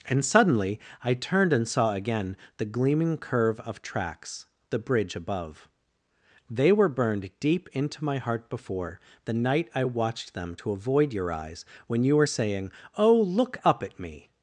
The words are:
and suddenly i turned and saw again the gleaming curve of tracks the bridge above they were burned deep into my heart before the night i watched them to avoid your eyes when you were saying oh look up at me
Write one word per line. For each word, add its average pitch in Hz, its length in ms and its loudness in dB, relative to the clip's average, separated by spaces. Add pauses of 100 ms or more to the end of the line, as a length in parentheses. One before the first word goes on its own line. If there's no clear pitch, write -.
and 135 160 2
suddenly 113 540 4 (240)
i 123 100 0
turned 175 400 2
and 117 140 2
saw 113 260 0
again 98 420 -4 (220)
the 113 80 -4
gleaming 143 520 0
curve 113 440 0
of 113 200 -12
tracks - 640 -8 (240)
the - 100 -2
bridge 113 360 0
above 87 520 -8 (840)
they 131 220 4
were 208 180 4
burned 110 400 0 (100)
deep 165 340 0
into 143 300 -4
my 143 140 -2
heart 117 320 -4
before 92 500 -6 (260)
the 117 80 -4
night 131 420 0
i 131 100 0
watched 117 480 -4
them 87 240 -8
to 107 160 -4
avoid 131 400 0
your 90 200 -2
eyes 80 320 -10 (220)
when 120 160 0
you 139 140 4
were 151 100 6
saying 101 480 -2 (260)
oh 220 160 6
look 226 500 2
up 160 180 2
at - 180 -10
me 80 300 -12 (140)